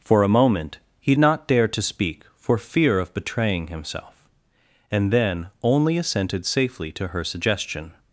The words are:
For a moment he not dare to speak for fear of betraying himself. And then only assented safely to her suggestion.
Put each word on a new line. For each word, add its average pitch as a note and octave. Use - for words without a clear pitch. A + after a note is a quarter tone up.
For G#2
a G2+
moment G#2
he C#3
not D3+
dare A#2+
to A2
speak -
for A#2+
fear B2+
of F2+
betraying G2
himself. -
And G2+
then F#2+
only D3+
assented F#2+
safely B2
to F#2
her F2
suggestion. E2+